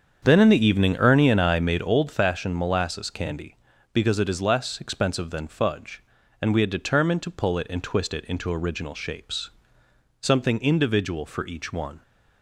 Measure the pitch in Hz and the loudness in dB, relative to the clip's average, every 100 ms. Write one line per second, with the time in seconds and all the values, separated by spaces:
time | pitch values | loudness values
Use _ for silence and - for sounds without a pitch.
0 | _ _ 127 175 220 202 110 101 95 90 | _ _ 4 8 8 8 4 4 2 4
1 | 120 139 147 104 87 85 85 85 85 120 | 4 6 6 4 2 2 0 -2 0 0
2 | 151 - 95 90 98 87 87 92 87 - | 0 0 0 0 -6 -4 -2 -2 -2 -8
3 | - - 82 76 80 _ _ _ _ 120 | -12 -8 -8 -8 -14 _ _ _ _ -2
4 | 110 104 98 87 98 123 - - - - | 0 0 -2 -2 0 0 -2 -12 -12 -4
5 | 95 90 85 82 78 - 107 76 - - | -2 -2 -8 -8 -10 -2 -4 -2 -16 -20
6 | _ _ _ _ 110 110 104 95 - 139 | _ _ _ _ 0 2 0 -4 -2 0
7 | 160 170 175 - 98 87 - 90 - 101 | 0 -2 -6 -4 -2 -2 -4 -6 -2 -4
8 | 85 78 - 90 90 82 85 78 76 73 | -4 -8 -6 -6 -4 -4 -4 -6 -10 -10
9 | - 78 - - - _ _ _ _ _ | -10 -12 -10 -10 -10 _ _ _ _ _
10 | _ _ - 131 123 113 131 160 135 107 | _ _ 0 0 0 0 2 2 2 0
11 | 92 82 76 - - 82 - 87 71 78 | -2 -8 -8 -8 -8 -10 -8 -8 -8 -12
12 | _ _ _ _ | _ _ _ _